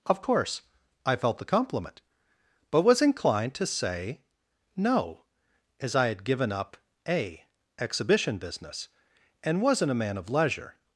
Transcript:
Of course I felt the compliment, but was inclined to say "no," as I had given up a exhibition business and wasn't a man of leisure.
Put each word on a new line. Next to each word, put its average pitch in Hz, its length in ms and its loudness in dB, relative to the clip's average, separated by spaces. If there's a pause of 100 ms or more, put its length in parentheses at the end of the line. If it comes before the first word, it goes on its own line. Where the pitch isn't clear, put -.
Of 185 180 2
course - 420 0 (420)
I 131 100 2
felt 117 220 0
the - 80 -10
compliment, 226 560 -2 (680)
but 156 120 4
was 240 180 6
inclined 135 540 2
to 190 120 -4
say 92 540 -4 (540)
"no," 185 500 0 (560)
as 123 140 -4
I 127 120 4
had 101 180 -4
given 123 260 0
up 98 260 -4 (300)
a 113 380 -4 (340)
exhibition 127 580 0
business - 520 -12 (540)
and 170 180 0
wasn't 233 300 2
a 127 40 0
man 104 220 -2
of 90 120 -10
leisure. 143 460 -2 (220)